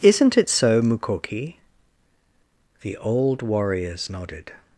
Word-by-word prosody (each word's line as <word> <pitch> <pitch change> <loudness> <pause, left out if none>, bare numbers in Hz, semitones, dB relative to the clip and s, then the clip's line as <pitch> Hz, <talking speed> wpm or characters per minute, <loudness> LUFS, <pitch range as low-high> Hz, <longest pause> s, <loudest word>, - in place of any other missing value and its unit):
Isn't 230 +5 +6
it 230 -4 +4
so, 115 -2 +4
Mukoki?" 115 +4 -3 1.3
The - - -9
old 130 +3 -1
warriors 95 -5 -3
nodded. 85 -4 -13
115 Hz, 100 wpm, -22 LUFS, 95-135 Hz, 1.3 s, Isn't